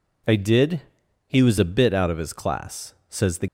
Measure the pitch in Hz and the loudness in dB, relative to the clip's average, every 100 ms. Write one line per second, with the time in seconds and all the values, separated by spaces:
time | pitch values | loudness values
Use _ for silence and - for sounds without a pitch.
0 | _ _ - 110 98 113 151 170 - _ | _ _ 0 0 2 2 2 -2 -10 _
1 | _ _ _ 131 127 107 85 101 123 95 | _ _ _ 2 4 2 0 2 0 2
2 | 87 80 80 - - 71 - - - _ | -2 -2 -8 -6 -6 -6 -10 -16 -18 _
3 | _ - 95 85 92 | _ -2 -2 -2 -6